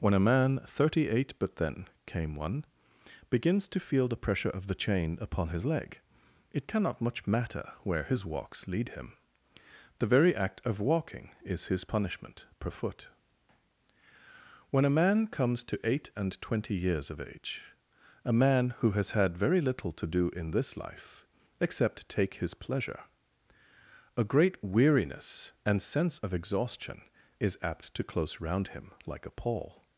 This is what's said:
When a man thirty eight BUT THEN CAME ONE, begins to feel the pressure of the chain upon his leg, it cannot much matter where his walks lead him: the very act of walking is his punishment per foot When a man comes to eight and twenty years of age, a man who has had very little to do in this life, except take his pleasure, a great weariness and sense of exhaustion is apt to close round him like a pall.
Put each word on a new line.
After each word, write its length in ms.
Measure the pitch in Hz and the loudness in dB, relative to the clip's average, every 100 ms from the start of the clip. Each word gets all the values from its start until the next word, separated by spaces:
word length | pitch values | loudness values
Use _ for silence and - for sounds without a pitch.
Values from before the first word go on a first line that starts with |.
When 140 | 104 | 6
a 120 | 98 101 | 6 6
man 340 | 131 131 135 | 6 4 0
thirty 400 | - - 151 165 | -4 2 2 4
eight 320 | 147 113 139 - | 2 2 0 -4
BUT 200 | - - | -6 -2
THEN 300 | 80 - - _ - | -2 -2 -14 _ -8
CAME 260 | 85 78 | -4 -2
ONE, 320 | 73 78 135 - _ _ _ - - - | -2 -4 -4 -6 _ _ _ -20 -20 -2
begins 380 | 120 165 196 - | 0 2 2 0
to 120 | 190 | -6
feel 280 | - 135 127 | 0 0 2
the 160 | 117 | 0
pressure 260 | - 98 98 | -2 0 -2
of 160 | - | -4
the 160 | 95 92 | -6 -4
chain 380 | - 95 82 82 | 0 0 0 -2
upon 280 | - - 82 | -4 -2 -2
his 140 | 82 | -2
leg, 360 | 117 160 - - _ _ _ _ _ | -2 -4 -6 -16 _ _ _ _ _
it 140 | 147 | -8
cannot 360 | - 214 180 123 | -2 0 0 0
much 260 | 117 - - | -4 -4 0
matter 440 | 113 117 - - - | 0 0 -6 -10 -8
where 220 | 101 82 | -2 -2
his 200 | 76 123 | 0 -2
walks 420 | 95 76 53 - - | -2 -6 -6 -10 -4
lead 220 | 92 117 | -4 -4
him: 260 | - 62 - _ _ _ - - - - _ | -8 -12 -16 _ _ _ -20 -20 -20 -20 _
the 80 | 107 | 4
very 280 | 127 175 | 6 6
act 240 | 107 98 - | 4 -2 -2
of 160 | 120 104 | -6 -2
walking 540 | 107 165 - - - - | 0 0 -2 -14 -16 -16
is 240 | - 87 - | -6 -6 -2
his 160 | 92 | -2
punishment 640 | - 107 101 - - - - _ | 0 -2 -2 -6 -12 -18 -20 _
per 140 | 90 | -8
foot 380 | - 107 - - _ _ _ _ _ _ _ _ _ _ - - - - - _ | -6 -8 -8 -20 _ _ _ _ _ _ _ _ _ _ -20 -20 -20 -20 -20 _
When 140 | 135 | 2
a 120 | 139 147 | 4 4
man 300 | 180 214 220 | 4 4 0
comes 360 | - 123 120 | 0 0 0
to 140 | - - | -2 -2
eight 260 | 113 135 - | 0 0 -4
and 260 | - 95 - | -4 -4 -4
twenty 320 | - 113 - | -4 -4 0
years 380 | 95 90 80 71 | 0 2 0 -2
of 100 | 73 | -8
age, 400 | 69 - - - - _ _ _ - _ | -10 -10 -10 -10 -14 _ _ _ -20 _
a 80 | 131 | 0
man 380 | 117 135 131 123 - | 4 4 4 0 2
who 140 | 117 | 2
has 180 | 101 98 | 2 0
had 260 | 110 95 87 | 2 2 2
very 240 | 107 180 | 2 4
little 300 | 135 127 90 | 2 -2 -6
to 160 | - 85 | -4 0
do 220 | 90 87 | 2 2
in 200 | 90 80 | 0 -2
this 260 | 95 139 | -2 -2
life, 520 | - - - - - _ _ _ _ | -6 -10 -12 -20 -20 _ _ _ _
except 500 | 175 - 117 - - | -4 2 0 0 -6
take 320 | - 95 - | 0 0 0
his 140 | 87 | -6
pleasure, 480 | - - 131 - - - _ _ _ _ _ _ - - - _ - | -4 -6 -4 -4 -10 -16 _ _ _ _ _ _ -20 -20 -20 _ -2
a 60 | |
great 400 | 107 135 185 - | 2 4 4 2
weariness 880 | 98 101 143 143 76 69 - - - _ | 0 4 6 4 2 -6 -8 -10 -12 _
and 160 | 107 104 | 0 0
sense 380 | - 143 175 - | 0 0 0 -2
of 100 | 95 | -4
exhaustion 680 | 90 - 98 120 - - - - _ _ _ | -4 -2 -2 -2 -6 -10 -12 -16 _ _ _
is 180 | 101 - | -2 -2
apt 320 | 85 82 - | -6 -6 -10
to 100 | - | -8
close 340 | - 90 78 - | -4 -2 -2 -4
round 300 | 80 92 95 | -2 -2 -2
him 240 | - - - | -8 -14 -16
like 220 | - 73 - | -12 -10 -10
a 40 | |
pall. 500 | - 120 110 - - _ | -6 -4 -4 -6 -16 _